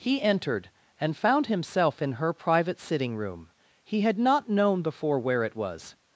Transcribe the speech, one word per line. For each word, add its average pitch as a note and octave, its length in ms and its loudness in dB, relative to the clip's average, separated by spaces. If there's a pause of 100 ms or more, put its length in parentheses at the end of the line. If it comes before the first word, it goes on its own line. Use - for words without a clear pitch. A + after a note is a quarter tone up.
He C4 180 0
entered, D3 520 0 (280)
and D#3 160 -2
found C4+ 300 2
himself F3 560 0
in C#3 120 -2
her D#3+ 200 -2
private E3+ 460 0
sitting C3 360 -4
room. F#2 360 -8 (320)
He G#3+ 180 -2
had G#3 160 2
not C4 320 0
known G3+ 320 2
before D3+ 380 0
where B2 240 0
it G#2+ 120 -4
was. F#2+ 400 -8 (200)